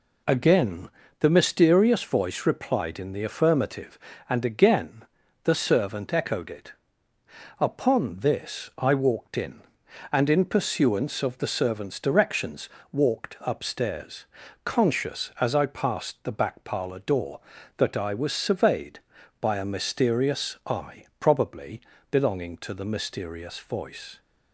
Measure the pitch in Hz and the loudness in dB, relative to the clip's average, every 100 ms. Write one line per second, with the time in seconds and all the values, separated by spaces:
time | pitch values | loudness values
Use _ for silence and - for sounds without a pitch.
0 | _ _ - 135 160 185 117 85 - _ | _ _ -2 2 6 4 4 -4 -12 _
1 | - _ 151 175 - - 160 175 226 233 | -20 _ 4 6 4 4 6 8 6 2
2 | - 120 90 - 160 151 - 113 82 80 | 0 0 0 0 -2 -2 -2 -2 -2 -6
3 | 95 98 107 - 160 156 101 - - - | -8 -6 -6 2 4 4 0 -6 -14 -18
4 | - - - 123 120 107 208 175 80 113 | -20 -20 -4 -2 -2 4 4 4 -2 -14
5 | - _ _ _ - 160 - 139 98 104 | -20 _ _ _ -2 -2 2 2 2 -6
6 | 98 165 160 98 82 80 - - _ _ | -4 -4 -2 -4 -4 -14 -16 -20 _ _
7 | _ _ _ - - - 135 - 254 262 | _ _ _ -20 -20 -4 -4 0 2 2
8 | 123 90 135 107 - - - - 131 139 | 0 0 0 0 -4 -14 -14 -2 2 4
9 | 135 113 _ - 80 - _ _ _ - | 2 0 _ -6 -6 -10 _ _ _ -20
10 | - 143 143 160 180 208 - - 135 101 | -2 2 4 4 4 0 0 2 2 2
11 | 143 - 135 - 127 - 127 107 98 - | -2 -2 -4 -4 -6 -2 -2 -2 -8 -4
12 | 139 165 190 - 87 71 - - _ 139 | 0 2 0 -4 -8 -10 -16 -20 _ 0
13 | 139 113 - - - 117 - - 117 80 | 0 0 -10 -8 -6 -6 -8 -4 -4 -4
14 | - - - - - - - - 196 - | -10 -16 -20 -20 -20 -10 -4 2 2 2
15 | - - - - 120 143 143 - 131 92 | -6 -8 -12 -2 0 2 -2 -2 -4 -2
16 | - - - 104 107 - - 101 92 92 | -8 -10 -10 -2 -4 -4 -8 -6 -6 -8
17 | - 139 73 71 - - - - 123 113 | -2 0 0 -12 -18 -20 -20 0 0 0
18 | 101 104 143 - - 190 214 95 69 - | -4 -2 -4 -4 -2 2 2 2 -6 -18
19 | _ - - _ 110 101 98 98 - - | _ -20 -20 _ -2 -2 -4 -4 -6 0
20 | 123 117 135 139 - - - 110 - - | 0 2 0 -2 -8 -10 -6 -6 -6 -18
21 | - _ 156 135 117 - 71 110 _ _ | -20 _ 2 4 0 -4 -14 -14 _ _
22 | _ 139 135 92 87 80 - 95 98 107 | _ 0 0 -2 -8 -10 -10 -8 -6 -6
23 | - - 85 85 85 - - 110 80 - | -6 -8 -8 -10 -12 -14 -8 -8 -8 -14
24 | - - _ _ _ | -18 -20 _ _ _